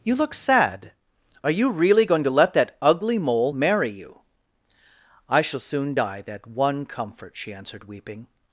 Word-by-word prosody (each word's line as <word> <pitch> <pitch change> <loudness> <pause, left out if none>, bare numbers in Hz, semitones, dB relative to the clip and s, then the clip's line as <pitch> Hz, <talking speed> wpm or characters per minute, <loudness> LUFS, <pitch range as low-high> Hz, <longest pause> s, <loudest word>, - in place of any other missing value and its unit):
'You 235 +2 -1
look 305 +2 -2
sad; 110 - +3 0.5
are 145 - +1
you 245 +11 0
really 205 +5 +3
going 165 -6 +1
to 135 - 0
let 150 +7 +3
that - - 0
ugly 175 +11 +2
mole 135 - -1
marry 150 - 0
you?' 100 -2 -18 1.1
'I 150 - +4
shall 155 -3 -2
soon 140 +2 -2
die, 100 -6 -4
that 105 +1 -15
one 140 +5 -3
comfort,' 115 -4 -12
she 105 - -8
answered 100 0 -12
weeping. 105 +2 -17
140 Hz, 170 wpm, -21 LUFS, 110-185 Hz, 1.1 s, I